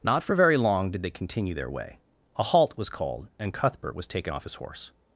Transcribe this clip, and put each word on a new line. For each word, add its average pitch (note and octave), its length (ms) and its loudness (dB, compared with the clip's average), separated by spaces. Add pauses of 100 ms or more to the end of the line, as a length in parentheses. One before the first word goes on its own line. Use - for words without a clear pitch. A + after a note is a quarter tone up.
Not C3+ 200 2
for G#3 120 0
very E3+ 220 6
long G2 320 4
did F2+ 140 -4
they F2+ 80 -4
continue F#2+ 420 -4
their C2+ 160 -4
way; C2 300 -8 (360)
a - 80 0
halt - 320 4
was G#2+ 140 -4
called, C#2 380 -6 (100)
and G2+ 160 -4
Cuthbert - 420 -2
was - 140 -8
taken E2 260 -4
off C#2+ 120 -6
his - 120 -8
horse. - 360 -14 (240)